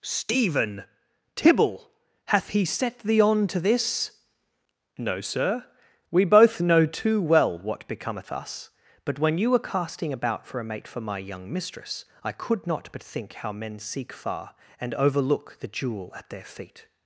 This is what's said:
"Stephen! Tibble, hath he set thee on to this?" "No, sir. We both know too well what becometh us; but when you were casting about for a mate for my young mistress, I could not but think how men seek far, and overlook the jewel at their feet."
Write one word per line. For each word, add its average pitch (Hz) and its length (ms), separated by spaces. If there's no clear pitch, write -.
"Stephen! 143 800
Tibble, 180 560
hath 202 240
he 208 160
set 240 340
thee 214 220
on 214 240
to 185 140
this?" - 640
"No, 101 240
sir. 180 460
We 185 160
both 214 340
know 170 280
too 220 340
well 143 380
what 101 280
becometh 107 440
us; - 400
but 139 140
when 156 180
you 220 140
were 247 80
casting 175 520
about 120 360
for 127 120
a 113 40
mate 110 240
for - 140
my 104 180
young 95 340
mistress, - 520
I 113 80
could - 340
not - 260
but - 120
think 107 300
how - 180
men 107 260
seek - 340
far, 90 440
and 123 160
overlook 139 640
the 135 80
jewel 107 480
at - 160
their 95 140
feet." - 420